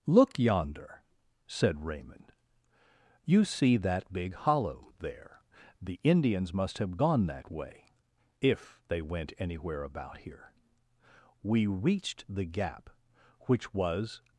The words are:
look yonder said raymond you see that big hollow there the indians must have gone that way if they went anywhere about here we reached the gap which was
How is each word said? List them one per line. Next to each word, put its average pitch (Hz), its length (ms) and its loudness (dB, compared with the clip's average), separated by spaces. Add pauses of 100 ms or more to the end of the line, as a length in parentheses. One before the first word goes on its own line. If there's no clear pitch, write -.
look 202 320 6
yonder 90 640 0 (420)
said 78 400 -2
raymond 73 460 -10 (960)
you 202 180 6
see 127 320 4
that 92 380 0
big 92 220 -4
hollow 127 640 -2
there - 420 -12 (400)
the 90 220 -8
indians 113 500 2
must 95 240 -4
have 90 220 -6
gone 135 300 2
that 67 220 -10
way 76 360 -12 (560)
if - 480 -2
they 85 120 -4
went 78 380 -6
anywhere 82 460 -6
about 69 340 -12
here - 340 -18 (920)
we 107 240 2
reached 107 580 -2 (100)
the 98 100 -2
gap 85 440 -6 (580)
which - 260 0
was 92 480 -2 (180)